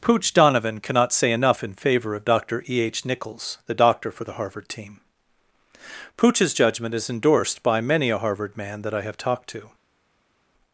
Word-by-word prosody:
Pooch 235 Hz, -1 st, +2 dB
Donovan 120 Hz, -9 st, +4 dB
cannot 120 Hz, +2 st, +1 dB
say 120 Hz, -, +3 dB
enough 125 Hz, +2 st, +2 dB
in 95 Hz, -, -8 dB
favor 120 Hz, -2 st, -1 dB
of 105 Hz, -, -11 dB
Doctor 115 Hz, 0 st, 0 dB
E 125 Hz, -2 st, -1 dB
H 115 Hz, +2 st, -4 dB
Nichols, 130 Hz, 0 st, -7 dB
the -, -, -5 dB
doctor -, -, +3 dB
for -, -, -11 dB
the -, -, -12 dB
Harvard -, -, -9 dB
team. 105 Hz, -2 st, -13 dB, 1.2 s
Pooch's 225 Hz, -, +4 dB
judgment 115 Hz, 0 st, +1 dB
is 110 Hz, +1 st, -4 dB
endorsed 125 Hz, +6 st, +1 dB
by 115 Hz, -2 st, +1 dB
many 145 Hz, +1 st, +1 dB
a 110 Hz, -, +1 dB
Harvard 105 Hz, -2 st, -5 dB
man 105 Hz, 0 st, -10 dB
that 105 Hz, 0 st, -6 dB
I 105 Hz, -, -2 dB
have 105 Hz, +1 st, -10 dB
talked 125 Hz, -1 st, -4 dB
to. -, -, -13 dB
115 Hz, 180 wpm, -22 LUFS, 110-125 Hz, 1.2 s, Donovan